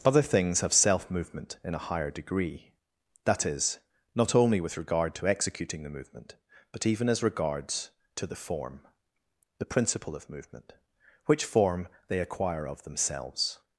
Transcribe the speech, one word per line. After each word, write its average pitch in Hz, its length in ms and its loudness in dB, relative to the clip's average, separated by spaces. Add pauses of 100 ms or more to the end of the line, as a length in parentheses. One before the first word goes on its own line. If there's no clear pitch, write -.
Other 139 200 6
things 90 380 2
have 87 120 0
self - 380 4
movement - 520 -6
in 90 120 -4
a 76 140 -8
higher 80 200 -2
degree, 78 640 -4 (540)
that - 200 2
is, 73 340 -2 (360)
not 113 180 2
only 120 260 6
with 82 180 -4
regard 82 380 0
to - 120 -2
executing 85 560 -2
the 73 60 -10
movement, - 480 -14 (340)
but - 160 -4
even 110 200 2
as 117 140 2
regards 76 720 -2 (240)
to - 100 -4
the 87 100 -8
form, 71 440 -8 (760)
the 110 80 -6
principle - 500 -2
of - 140 -14
movement, - 440 -16 (520)
which 113 180 4
form 90 460 2 (180)
they 95 120 -2
acquire 85 460 -2
of 71 180 -10
themselves. - 760 -4 (200)